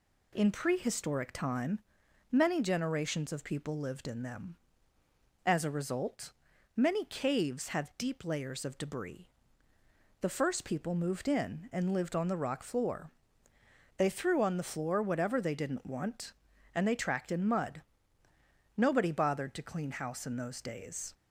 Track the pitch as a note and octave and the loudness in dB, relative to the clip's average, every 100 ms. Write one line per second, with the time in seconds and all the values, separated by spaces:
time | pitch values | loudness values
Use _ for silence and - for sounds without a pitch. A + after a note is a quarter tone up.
0 | _ _ _ - G#3 - E4+ F4+ B3+ - | _ _ _ 4 4 4 2 2 0 -2
1 | D#3 C#3+ B2+ - C#3 B2 B2+ G#3+ _ _ | -2 -2 -2 -4 -2 0 -2 -4 _ _
2 | _ _ _ B3+ E4 F4 F#3 F3 D#3+ D#3 | _ _ _ 4 6 4 2 0 2 0
3 | D3+ E3 D3+ D3 - D3 D3+ D3+ C#3 C3+ | 0 -2 -4 -6 -4 -4 -4 -4 -4 -4
4 | - A#2 B2 A2+ F3 E3+ _ _ _ _ | -6 -6 -6 -8 -12 -14 _ _ _ _
5 | _ _ _ _ - E3+ D#3 D3 C3+ B2+ | _ _ _ _ 2 2 2 -2 -2 -2
6 | F#3 - - _ _ _ _ - C#4+ G4+ | -2 -6 -16 _ _ _ _ 2 4 4
7 | - - C4+ C#4 D3+ B2+ - E3+ C#3+ - | -2 0 2 4 2 0 -2 -2 -2 -4
8 | B3 C4 E3+ D3+ C3 C3 C#3+ - D3 C#3+ | -4 -4 -2 -2 -2 -6 -6 -6 -6 -4
9 | F2+ D#2 F3+ _ _ _ _ _ _ _ | -6 -10 -18 _ _ _ _ _ _ _
10 | _ _ F#3 - D#4 F#4 - D#3+ E3 F3 | _ _ -4 2 0 0 -4 -4 -2 0
11 | E3+ F#3 - C#4 A#2 D#3 F#3+ F#3 F3+ F#3+ | 0 0 0 0 0 -6 -6 -2 0 0
12 | F3 E3 E3+ F3+ C3+ C3 - B3 G#3+ - | 0 0 0 0 -2 -4 -4 0 0 -2
13 | D#3 _ _ _ _ _ _ _ _ - | -10 _ _ _ _ _ _ _ _ 2
14 | F#3+ - F4 E4+ G3+ F3+ - D#3+ D#3 G3 | 2 4 2 4 4 0 -4 -4 0 2
15 | G#3 E3 F#3 B3+ F3 D3 C#3 C3 - B2+ | 2 2 2 2 0 0 -2 -4 -4 -4
16 | F#3+ - - - _ _ - E3+ G3+ A#3 | -4 -4 -14 -16 _ _ -4 0 2 2
17 | - B2+ - E3+ G3+ A#3 D3+ D#3 - _ | 0 0 0 0 2 2 0 -8 -20 _
18 | _ _ _ _ _ _ _ - B3+ C4 | _ _ _ _ _ _ _ 2 4 6
19 | F3+ D#3+ D3+ C#3 C3+ - - E3+ C#3+ - | 2 4 2 2 -4 -8 -8 -4 -4 -4
20 | B2+ B2+ C3 B2 B2 B2+ A#2+ A2+ - - | -6 -6 -4 -4 -4 -6 -8 -8 -10 -10
21 | - - _ | -10 -14 _